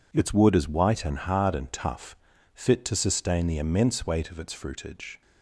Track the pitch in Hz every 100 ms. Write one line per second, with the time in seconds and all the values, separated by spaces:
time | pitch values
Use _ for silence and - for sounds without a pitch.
0 | _ - - 101 107 92 73 76 95 113
1 | - 69 - 95 98 78 65 - - 62
2 | - - _ _ _ - - 127 - 101
3 | 98 - - 87 85 78 78 90 123 -
4 | - 82 80 80 80 - 76 - - -
5 | - - _ _